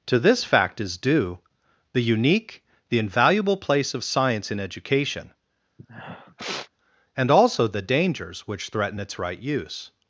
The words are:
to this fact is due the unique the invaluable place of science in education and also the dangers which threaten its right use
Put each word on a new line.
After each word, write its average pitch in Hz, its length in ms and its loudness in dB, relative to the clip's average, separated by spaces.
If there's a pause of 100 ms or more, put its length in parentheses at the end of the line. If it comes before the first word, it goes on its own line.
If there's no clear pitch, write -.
to 123 120 2
this 214 240 4
fact 104 380 2
is 90 160 -6
due 117 420 0 (540)
the 123 80 2
unique 120 640 2 (260)
the 120 100 2
invaluable 156 580 2
place 143 360 0
of 120 100 -8
science 127 480 0
in 104 80 -4
education 98 720 -4 (1800)
and 131 160 2
also 175 360 4
the 101 140 -4
dangers 95 600 -2
which - 280 -10
threaten 104 320 -4
its 101 200 -10
right 90 200 -6
use 113 520 -8 (200)